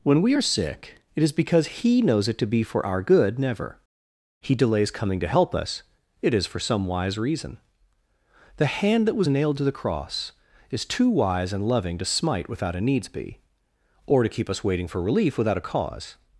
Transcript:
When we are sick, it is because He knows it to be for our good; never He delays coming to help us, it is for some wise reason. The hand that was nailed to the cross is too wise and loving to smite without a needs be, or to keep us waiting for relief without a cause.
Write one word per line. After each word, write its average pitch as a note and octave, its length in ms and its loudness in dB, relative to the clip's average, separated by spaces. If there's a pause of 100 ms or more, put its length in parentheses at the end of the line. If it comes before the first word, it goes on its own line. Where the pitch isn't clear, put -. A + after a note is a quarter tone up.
When D3 200 6
we B3 100 2
are D4 100 2
sick, - 600 -4 (160)
it D3+ 60 2
is D3+ 100 2
because D#3+ 340 2
He A#3+ 340 2
knows A2 280 4
it A2+ 80 -2
to A#2+ 100 0
be A2+ 160 2
for - 220 -2
our F#2+ 180 -2
good; A#2+ 340 4
never - 440 -4 (600)
He C3+ 140 0
delays A2 360 4
coming F#2+ 280 -2
to F2 80 -2
help E3+ 260 2
us, - 300 -6 (380)
it - 120 2
is F#2+ 140 0
for - 120 -8
some G2+ 280 -2
wise F2+ 300 -2
reason. A2+ 420 -6 (960)
The D3+ 120 0
hand G#3+ 420 2
that - 80 0
was F3+ 120 2
nailed C#3+ 300 2
to C#3 80 -2
the C#3 80 2
cross F2 600 -6 (380)
is - 140 -4
too - 240 0
wise F#2+ 460 2
and G2 120 -2
loving G2 300 0
to F2+ 80 -6
smite A#2+ 460 -2
without F2+ 260 -4
a F2+ 60 -6
needs B2+ 260 0
be, - 320 -12 (680)
or C3+ 160 4
to A2 60 2
keep - 220 -4
us F#2+ 120 -4
waiting F2+ 240 0
for F2+ 140 -6
relief C#3+ 380 0
without G#2+ 180 0
a F#2 60 -4
cause. - 540 -6 (240)